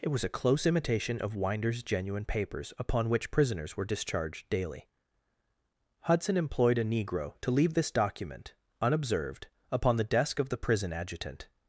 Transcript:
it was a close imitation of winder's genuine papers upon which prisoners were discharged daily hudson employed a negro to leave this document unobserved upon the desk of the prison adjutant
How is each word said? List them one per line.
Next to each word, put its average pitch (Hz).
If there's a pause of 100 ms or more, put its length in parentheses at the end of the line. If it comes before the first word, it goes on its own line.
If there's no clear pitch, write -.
it -
was 139
a 92
close 131
imitation 131
of 104
winder's 107
genuine 98
papers -
upon 117
which 113
prisoners 110
were 98
discharged 82
daily 92 (1160)
hudson 175
employed 123
a 117
negro 101
to -
leave 151
this 165
document 92 (260)
unobserved 113 (220)
upon 120
the 110
desk 123
of 135
the 131
prison 98
adjutant 82 (180)